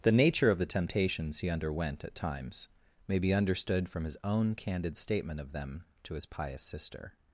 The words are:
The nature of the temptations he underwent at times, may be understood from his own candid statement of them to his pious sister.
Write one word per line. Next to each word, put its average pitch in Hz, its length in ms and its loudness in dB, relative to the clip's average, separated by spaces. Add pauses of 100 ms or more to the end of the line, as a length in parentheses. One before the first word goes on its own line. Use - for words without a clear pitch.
The 113 80 6
nature 131 380 6
of 98 80 4
the 90 80 0
temptations 87 720 0
he 92 100 -2
underwent 78 540 -2
at - 120 -10
times, 67 520 -6 (400)
may 95 120 2
be 92 140 4
understood 92 540 2
from 82 160 -4
his 78 200 -6
own 110 320 2
candid 87 420 -4
statement 82 420 -4
of 71 120 -10
them 73 340 -6 (180)
to - 100 -10
his 76 120 -6
pious 69 380 -8
sister. - 520 -10 (180)